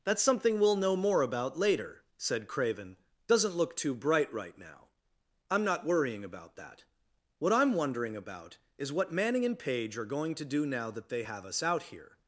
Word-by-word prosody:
"That's 200 +1 +2
something 230 -3 +4
we'll 210 0 +6
know 190 -1 +2
more 195 +2 +3
about 125 0 -2
later," 200 0 0
said - - -2
Craven. 100 -4 -3 0.3
"Doesn't 220 -5 +4
look 170 -1 0
too 145 -3 -1
bright 150 +5 +2
right - - -8
now. - - -20 0.6
I'm 200 +2 +2
not 180 -6 0
worrying 140 -11 +1
about 95 - -14
that. - - -17 0.6
What 175 +7 +3
I'm 270 +2 +5
wondering 120 -8 -2
about 90 -4 -13 0.2
is 140 0 -5
what 190 +4 -1
Manning 230 +8 +1
and 240 -2 -1
Page 115 -5 -4
are 115 - -4
going 155 +7 -3
to 155 0 -7
do 145 +2 -1
now 120 -5 -3
that 115 0 -12
they 120 - -3
have 105 -3 -9
us 95 -3 -2
out - - +1
here." - - -18
150 Hz, 195 wpm, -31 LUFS, -, 0.6 s, we'll